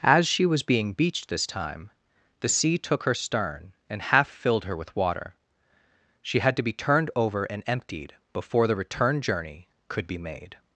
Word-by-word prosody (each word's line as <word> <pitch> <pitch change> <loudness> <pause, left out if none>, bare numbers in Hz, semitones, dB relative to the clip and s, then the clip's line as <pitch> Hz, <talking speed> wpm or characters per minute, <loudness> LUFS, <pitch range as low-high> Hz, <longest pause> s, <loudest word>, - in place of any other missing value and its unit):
As 170 0 +8
she 180 +3 +4
was 155 -5 +2
being 110 -5 +1
beached 160 - 0
this - - 0
time - - -8 0.5
the - - -2
sea 160 +3 +4
took - - -1
her - - +3
stern 85 +6 -4
and 105 -1 -8
half 135 +6 +6
filled 115 -6 -1
her 95 0 -5
with 80 +2 -11
water. 90 -3 -2 0.9
She - - +1
had 130 0 +3
to 135 - -1
be 115 -2 -2
turned 145 +7 +2
over 105 -4 0
and 105 +1 -8
emptied 120 - -5 0.2
before 115 -1 +1
the 115 -1 +2
return 120 +8 0
journey 85 - -4 0.2
could - - -4
be 90 - -6
made. 80 -2 -12
115 Hz, 185 wpm, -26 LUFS, 95-140 Hz, 0.9 s, As